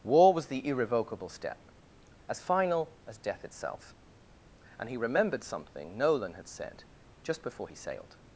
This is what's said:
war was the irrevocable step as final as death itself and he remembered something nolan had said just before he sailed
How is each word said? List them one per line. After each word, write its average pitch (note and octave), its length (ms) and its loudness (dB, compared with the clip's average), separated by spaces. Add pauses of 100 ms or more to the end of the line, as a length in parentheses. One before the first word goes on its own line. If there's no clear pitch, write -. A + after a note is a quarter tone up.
war E3 300 10
was E3 140 -2
the C3 200 -4
irrevocable A2+ 600 0
step - 420 -10 (560)
as - 120 -6
final F3 500 2 (160)
as A2 120 -14
death - 260 -6
itself - 520 -10 (800)
and A2 100 -8
he B2+ 80 -8
remembered C3+ 480 0
something D#2 540 -10
nolan B2 360 2
had F#2 140 -16
said - 380 -12 (360)
just D#3+ 200 -6
before G#2+ 260 -8
he - 100 -16
sailed - 420 -12 (180)